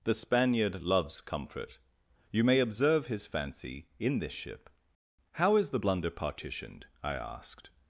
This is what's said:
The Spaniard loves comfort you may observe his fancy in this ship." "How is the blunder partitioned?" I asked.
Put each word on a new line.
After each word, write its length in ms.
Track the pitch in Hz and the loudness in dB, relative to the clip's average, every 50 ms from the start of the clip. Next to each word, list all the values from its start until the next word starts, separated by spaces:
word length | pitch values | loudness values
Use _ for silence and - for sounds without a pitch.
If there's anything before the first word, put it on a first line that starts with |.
| _ | _
The 100 | 120 110 | 0 0
Spaniard 680 | - - - 120 120 127 127 120 117 107 101 87 92 | 0 0 2 2 4 4 4 4 4 2 2 0 -2
loves 400 | 80 87 95 92 82 73 - - | 0 4 4 4 4 0 -8 -10
comfort 580 | - - 82 76 67 - - 67 58 - - - _ _ _ _ _ _ _ _ _ _ | -6 -6 -6 -6 -6 -6 -8 -10 -10 -10 -12 -20 _ _ _ _ _ _ _ _ _ _
you 140 | - 110 117 | 0 4 4
may 140 | 127 131 131 | 6 6 4
observe 480 | 127 113 104 98 135 151 160 156 131 | 4 2 2 2 4 4 4 2 2
his 200 | 127 117 101 - | -2 -6 -6 -6
fancy 600 | - - 80 71 69 - - - 64 65 69 73 _ _ - | -4 -4 -4 -4 -4 -6 -8 -8 -8 -10 -10 -14 _ _ -2
in 200 | 101 131 147 113 | -2 0 0 0
this 120 | 80 - | -2 -4
ship." 380 | - - - - 52 - _ - _ _ _ _ _ _ _ _ _ _ _ _ | -6 -8 -10 -10 -12 -12 _ -20 _ _ _ _ _ _ _ _ _ _ _ _
"How 240 | _ - 170 196 214 | _ 0 2 4 4
is 160 | 214 190 - | 4 2 2
the 80 | 117 | -2
blunder 340 | 120 101 101 95 92 82 85 | 0 2 2 2 2 0 -4
partitioned?" 800 | - - 82 73 - - - 71 - - - 50 50 - - - _ _ - | -4 -2 -4 -4 -4 -4 -10 -8 -8 -10 -10 -12 -16 -18 -20 -20 _ _ -6
I 100 | 73 71 | -6 -6
asked. 560 | 64 57 57 57 - - - - - - - _ _ _ | -6 -6 -8 -10 -10 -12 -12 -14 -14 -18 -20 _ _ _